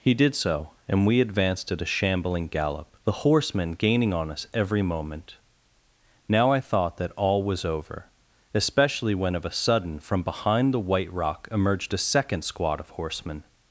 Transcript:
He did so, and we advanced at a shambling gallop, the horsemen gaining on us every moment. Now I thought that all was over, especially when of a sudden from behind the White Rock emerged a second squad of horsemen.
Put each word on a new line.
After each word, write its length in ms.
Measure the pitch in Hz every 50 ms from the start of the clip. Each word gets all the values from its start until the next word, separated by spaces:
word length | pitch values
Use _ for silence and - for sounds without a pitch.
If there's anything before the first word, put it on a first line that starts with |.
| _
He 120 | 131 123
did 180 | - 143 147 139
so, 380 | - - 90 80 73 78 - _ _ _
and 180 | - 95 98 98
we 160 | 104 117 123
advanced 500 | 127 107 95 101 95 95 92 - - -
at 100 | 92 82
a 40 | 85
shambling 640 | - - - 101 95 95 92 85 90 87 87 85
gallop, 500 | 80 - 78 76 76 73 78 76 _ _ _ _
the 80 | 110
horsemen 640 | 104 - - 143 156 156 143 - - 101 87 85 82
gaining 420 | - - 107 117 120 120 107 92
on 160 | 85 80 78
us 160 | 76 - - -
every 300 | - 117 104 95 107 104
moment. 560 | 98 90 85 80 78 78 76 80 - - - _ _ _ _ _ _ _ _ _ _ _ _ _ _ _ _ _ _
Now 240 | - 107 110 120 131
I 80 | 139 135
thought 380 | 131 - - 98 90 85 -
that 140 | - 90 82
all 320 | - - 101 95 98 101 98
was 200 | 101 95 87 -
over, 440 | 82 80 78 76 - 78 78 - _ _ _ _ _ _ _ _ _
especially 640 | - 107 - - - - 139 143 - - 123 110 101
when 220 | 92 95 90 90
of 100 | 85 80
a 60 | 85
sudden 480 | - - - - 117 113 90 85 78 76
from 240 | - - 101 92 87
behind 500 | 85 80 - - 104 107 117 127 135 127
the 60 | 120
White 340 | 98 90 95 95 92 85 92
Rock 340 | 90 82 76 78 - - -
emerged 420 | 113 104 98 98 101 92 - - 101
a 60 | 95
second 420 | - - - 143 131 - 104 82 -
squad 360 | - - - 87 78 76 76
of 100 | 80 -
horsemen. 540 | - - 82 80 - - - 85 78 76 - _ _ _ _ _